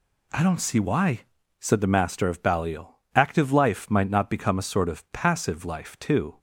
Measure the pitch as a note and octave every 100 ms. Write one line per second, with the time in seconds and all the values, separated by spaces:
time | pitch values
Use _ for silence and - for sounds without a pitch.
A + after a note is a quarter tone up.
0 | _ _ _ - F#3 E3+ - A2+ F#2 C3+
1 | F#3+ A#2 _ _ _ _ - A2 F#2+ G2
2 | F2 - F#2 E2+ G2 E2+ E2 D#2 - _
3 | _ - C#3+ - C3+ C#3+ C3+ F#2 - G#2
4 | G2 G2+ G2+ - - F#2+ - G2+ E2+ D#2
5 | _ - F3 E3 - E2+ E2+ E2 - -
6 | - C#3+ D2+ -